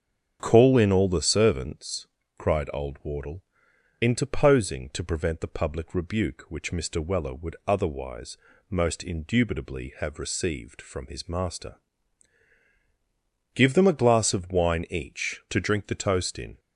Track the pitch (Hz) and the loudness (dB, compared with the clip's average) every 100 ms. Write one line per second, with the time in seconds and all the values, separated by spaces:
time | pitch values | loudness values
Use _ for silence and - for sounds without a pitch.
0 | _ _ _ _ - 113 131 131 104 95 | _ _ _ _ 6 8 8 8 6 4
1 | 98 87 - 101 110 69 64 - - - | 4 2 2 4 4 2 -6 -10 -12 -14
2 | - _ _ _ - 78 71 65 71 69 | -14 _ _ _ -2 -2 -2 -6 -8 -8
3 | 78 71 69 87 _ _ _ _ _ _ | -8 -8 -8 -12 _ _ _ _ _ _
4 | 117 120 139 - 147 139 95 65 65 - | 0 0 -2 4 6 6 2 -8 -8 -10
5 | 85 80 85 80 - - 82 82 - 90 | -4 -2 -2 -4 -8 -4 -4 -4 -6 -6
6 | 82 110 85 - - 76 - 87 - 85 | -4 -2 -2 -4 -12 -10 -6 -6 -4 -6
7 | 76 95 71 65 82 - - 101 90 67 | -2 -4 -4 -8 -10 -8 -2 0 0 -4
8 | 65 60 60 - _ _ _ 90 85 - | -10 -12 -14 -18 _ _ _ 0 0 -2
9 | - 82 76 117 117 - 64 65 67 - | -6 -6 0 0 2 -2 -6 -10 -10 -6
10 | 76 73 67 - 90 69 55 - - - | -8 -6 -8 -4 -4 -4 -10 -20 -14 -14
11 | 65 78 - 87 92 - - - _ _ | -12 -14 -8 -4 -4 -6 -16 -18 _ _
12 | _ _ _ _ _ _ _ _ _ _ | _ _ _ _ _ _ _ _ _ _
13 | _ _ _ _ _ - 135 135 196 147 | _ _ _ _ _ 2 4 6 4 4
14 | 120 113 104 107 90 92 85 82 - 90 | 4 4 2 -4 -2 0 2 0 -4 -8
15 | - - - - _ 107 87 104 - - | -8 -8 -8 -8 _ -2 0 -2 -2 -6
16 | 104 92 - - 57 - _ | 0 0 -2 -10 -14 -16 _